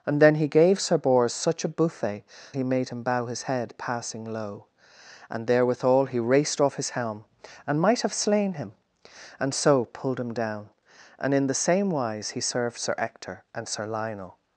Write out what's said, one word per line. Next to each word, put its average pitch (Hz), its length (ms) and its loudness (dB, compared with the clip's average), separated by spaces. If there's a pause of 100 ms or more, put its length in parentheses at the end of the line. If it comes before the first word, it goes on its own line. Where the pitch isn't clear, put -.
And 147 160 2
then 151 140 10
he 151 120 0
gave 170 320 6
Sir - 180 0
Bors 127 360 4
such - 300 -2
a 185 40 -4
buffet 156 560 -2 (320)
he 135 80 -2
made 127 260 -2
him 120 140 -10
bow 123 220 -2
his 117 180 -8
head 123 340 -4
passing 117 540 -8
low; 107 360 -10 (600)
and 113 180 -6
therewithal 127 580 4
he 127 140 -4
raced 135 420 2
off 143 140 2
his - 160 -6
helm, 110 340 -6 (420)
and 147 140 0
might 220 220 2
have 208 100 -4
slain 208 420 0
him; 110 180 -10 (640)
and 135 140 -2
so 135 320 4
pulled 127 340 -6
him 123 140 -6
down, 107 360 -6 (500)
and 135 160 0
in 139 120 2
the 131 80 -2
same 190 360 0
wise 113 400 -4
he 123 100 -8
served 120 380 -4
Sir - 180 -4
Ector - 460 -8 (100)
and 113 140 -10
Sir 107 200 -8
Lionel. 107 500 -8 (200)